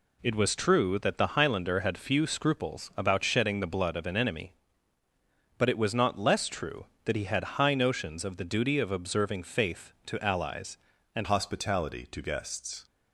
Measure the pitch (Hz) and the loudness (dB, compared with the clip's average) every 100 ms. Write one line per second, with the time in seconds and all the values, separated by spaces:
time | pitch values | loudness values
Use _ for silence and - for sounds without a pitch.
0 | _ _ 123 110 101 - - 185 95 98 | _ _ -2 2 2 2 4 4 4 2
1 | 101 - 98 - 147 104 87 92 101 87 | 0 2 2 4 4 2 0 2 0 -4
2 | - 139 156 - 151 156 78 - - - | 0 0 2 0 0 0 -4 -8 -10 -2
3 | 98 98 - 127 107 101 90 95 87 82 | 2 2 2 2 2 0 -2 0 0 -2
4 | 87 98 120 80 90 _ _ _ _ _ | -2 0 -2 -4 -12 _ _ _ _ _
5 | _ _ _ _ _ _ 120 107 107 120 | _ _ _ _ _ _ 2 4 2 4
6 | 123 - 110 202 - - 85 - - _ | 2 2 2 2 0 -6 -8 -10 -16 _
7 | - 110 98 101 - - 143 139 127 127 | -2 -2 0 -2 -2 2 2 4 2 0
8 | 80 78 98 90 87 107 123 143 101 95 | -6 -8 -8 -6 -2 0 2 0 0 -2
9 | 87 107 101 98 - - 101 82 - _ | 0 0 0 -2 -2 0 0 -2 -14 _
10 | - - 104 90 76 - - - _ _ | -8 -2 0 0 -2 -6 -12 -16 _ _
11 | _ 113 104 101 - 95 104 95 76 62 | _ -8 0 0 0 -6 -2 0 -2 -6
12 | 62 - 76 71 - - - - - _ | -10 -8 -4 -6 -6 -12 -10 -12 -16 _
13 | _ | _